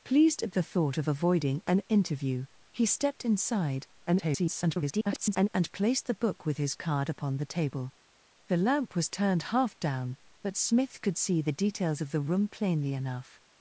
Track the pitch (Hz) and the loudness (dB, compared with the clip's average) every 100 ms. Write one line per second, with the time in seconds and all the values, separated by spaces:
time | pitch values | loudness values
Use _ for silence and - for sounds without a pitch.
0 | - 269 311 - 196 185 - 190 151 135 | 4 6 6 4 -2 -2 0 0 0 0
1 | 151 143 170 180 139 143 - 185 - 208 | 0 2 2 2 2 -2 2 0 4 2
2 | 185 143 135 127 135 - - - 226 - | 2 -2 -2 -4 -6 -16 -16 -2 0 2
3 | 285 - 240 202 - 220 156 135 - - | -2 -2 0 0 0 0 0 -2 -8 -10
4 | - 180 165 139 170 - 170 175 143 208 | 0 2 2 0 0 0 -2 0 -2 -2
5 | 202 - - 196 196 190 170 - 208 262 | -2 -4 -2 0 0 0 -2 0 0 0
6 | - 226 208 - 151 147 143 - 165 143 | -4 -2 -2 -2 -4 -2 -4 -4 -2 -2
7 | 139 147 139 135 147 175 147 135 131 _ | -2 -2 -4 -2 -4 -2 -2 -2 -8 _
8 | _ _ _ _ - 170 202 285 254 175 | _ _ _ _ -2 2 2 2 0 -2
9 | 165 - 202 180 - 240 247 - 156 131 | -4 0 2 2 0 0 0 -2 -4 -2
10 | 127 131 - - 202 196 - 233 262 - | -4 -8 -14 -8 -6 -4 0 2 0 -2
11 | 208 170 - 170 151 143 208 - 175 147 | -4 -2 0 0 0 0 -2 0 -2 -2
12 | 143 151 143 185 208 - 202 160 139 135 | -2 -2 0 0 0 -2 0 0 0 -2
13 | 131 127 - - _ _ | -4 -6 -10 -20 _ _